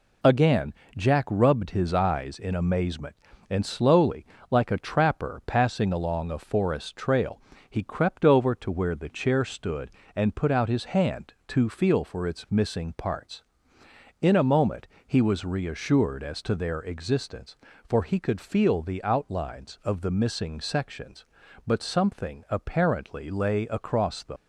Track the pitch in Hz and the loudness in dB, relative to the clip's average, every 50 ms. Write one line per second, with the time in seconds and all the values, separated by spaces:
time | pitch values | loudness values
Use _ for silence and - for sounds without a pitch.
0 | _ _ _ _ - - 127 120 156 160 135 90 71 73 - _ - - - - | _ _ _ _ 4 4 6 6 4 4 4 2 0 -4 -10 _ -20 -14 -10 0
1 | 92 123 139 147 127 - 107 98 113 135 147 120 98 - - 101 90 82 90 90 | 2 2 2 2 0 -2 2 4 4 4 4 2 -2 -2 0 0 0 2 2 2
2 | 95 92 80 71 67 69 69 - - 92 90 90 87 87 90 90 90 90 80 78 | 2 2 0 -2 -4 -8 -10 -8 -6 -4 -2 0 0 2 2 0 0 -2 -4 -6
3 | 71 71 - _ _ - - _ _ _ 98 98 98 - - - 120 131 160 180 | -10 -14 -14 _ _ -20 -20 _ _ _ -4 -2 -2 -4 -4 0 4 6 6 6
4 | 165 107 65 - - _ - - - _ 127 123 117 - 107 - - - - 147 | 4 2 -2 -6 -12 _ -20 -20 -6 _ 0 0 2 0 -4 -4 -4 -2 0 2
5 | 160 156 139 _ - - - - _ - - 120 123 120 - - 110 95 90 85 | 2 2 0 _ -8 -10 -10 -10 _ -2 2 2 2 2 0 -2 0 0 0 -2
6 | 85 85 85 82 82 82 82 82 - _ - 107 98 90 78 76 - - - - | -2 -2 -2 -2 -4 -4 -6 -8 -6 _ 0 0 0 0 -2 -4 -8 -12 -14 -8
7 | - - 131 127 98 - - - _ _ - - - _ - 110 98 - - - | -2 0 0 0 0 -2 -6 -14 _ _ -20 -20 -20 _ -6 -6 -6 -6 -2 -2
8 | 160 185 - - - 156 139 131 123 131 120 _ - 98 90 87 92 87 85 76 | -2 -2 0 4 6 6 6 6 4 2 -2 _ -6 -6 -2 -2 -2 -2 -2 -4
9 | 78 73 - - - 131 127 135 131 - - - - 92 78 71 65 - - - | -8 -12 -12 -4 0 0 0 0 0 -4 -8 -8 -6 -4 -4 -4 -8 -10 -14 -20
10 | - - _ 101 107 107 - - - 143 139 127 117 107 117 120 - - - 190 | -20 -10 _ -2 -2 0 0 0 0 0 2 2 2 0 -2 -4 -4 -2 0 0
11 | 180 117 - - - - _ _ _ - - 135 120 110 - - 190 190 160 101 | 0 0 -2 -6 -12 -18 _ _ _ -2 0 2 2 2 0 0 2 2 2 2
12 | 73 - - 92 87 87 82 - - _ 104 104 104 - - 92 82 80 80 - | 0 -4 -6 -4 -4 -4 -4 -6 -6 _ 0 0 0 0 -2 -6 -8 -8 -8 -6
13 | - 87 80 - - _ - - _ _ _ _ _ _ _ _ - - - - | -6 -6 -6 -6 -10 _ -20 -20 _ _ _ _ _ _ _ _ -20 -20 -20 -20
14 | - - _ _ - 151 147 170 139 131 139 156 147 107 - - - _ _ _ | -20 -20 _ _ 2 4 4 4 4 4 4 4 4 2 0 -4 -12 _ _ _
15 | _ _ - 131 113 107 101 90 95 90 90 95 90 85 82 - - - 139 139 | _ _ 2 4 4 4 2 0 -2 -4 -4 -2 -2 -4 -6 -8 -2 2 4 4
16 | 110 71 67 67 71 73 80 - - - 104 82 87 85 82 78 95 92 87 82 | 4 2 -2 -8 -8 -10 -10 -8 -4 -2 -2 -2 0 -4 -4 -4 -6 -8 -10 -8
17 | 82 92 131 135 - - - - - - - _ - - - - _ _ 120 113 | -2 -2 -2 -2 -2 -8 -14 -16 -16 -18 -20 _ -20 -20 -20 -20 _ _ 0 0
18 | 95 - 196 185 - - 113 95 - - - 202 214 180 107 85 80 92 92 92 | 0 0 -2 -2 0 -2 -2 -2 -4 -2 0 2 4 4 2 0 -2 -4 -6 -4
19 | 92 104 117 139 - _ 98 92 76 65 - - - - - _ _ 107 104 87 | -2 0 0 0 -2 _ -6 -4 -4 -6 -10 -14 -16 -18 -20 _ _ -4 -4 -2
20 | 85 92 90 98 117 117 - - 101 80 78 78 - - - 143 139 - - - | -2 -2 0 2 0 0 -2 -4 -8 -8 -8 -10 -8 -4 -4 -4 -4 -4 -12 -16
21 | - - - - _ _ _ _ - - - - _ 110 117 - - - - 175 | -16 -16 -18 -20 _ _ _ _ -20 -20 -20 -14 _ -2 -2 -2 -2 -2 0 2
22 | 190 202 - - 101 80 69 73 - _ 107 101 _ - - 165 180 170 120 76 | 2 2 0 -4 -8 -8 -8 -12 -8 _ -6 -4 _ -2 0 2 2 2 0 -2
23 | 73 - - 71 78 - 95 98 98 101 104 104 110 - 110 104 - - - 117 | -6 -10 -12 -10 -8 -6 -2 0 0 0 0 0 -2 -2 -6 -8 -4 -2 0 0
24 | 104 90 - - - - 85 - _ | 0 0 -2 -8 -12 -14 -14 -14 _